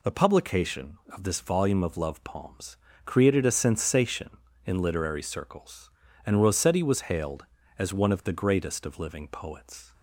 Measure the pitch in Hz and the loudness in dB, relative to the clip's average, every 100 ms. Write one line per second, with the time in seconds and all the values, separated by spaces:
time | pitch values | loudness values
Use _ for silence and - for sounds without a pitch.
0 | - - 196 196 - 92 82 - 65 85 | -4 2 4 4 2 -2 -2 -6 -12 -18
1 | - - 95 87 - 92 101 98 87 82 | -18 -8 -6 -6 -2 0 2 2 0 -2
2 | 80 78 - - - - - - _ _ | -6 -6 -14 -14 -16 -18 -20 -20 _ _
3 | - 127 131 139 127 - 123 110 - 135 | 0 6 6 6 2 2 2 2 2 2
4 | 120 - - - _ _ - 92 87 82 | 0 -4 -10 -18 _ _ -6 -2 0 0
5 | 78 76 - - - - - - - _ | -2 -4 -8 -10 -12 -18 -18 -20 -20 _
6 | _ _ - 104 107 101 160 180 156 131 | _ _ 0 4 4 4 2 2 2 0
7 | - 85 73 69 - _ _ - 95 95 | 0 -4 -4 -8 -16 _ _ -6 -4 2
8 | 101 95 - 85 101 98 76 - 76 - | 2 2 -2 -2 0 0 -2 -8 -10 -8
9 | 80 78 73 - 80 76 - - - _ | -10 -8 -12 -12 -12 -14 -16 -20 -20 _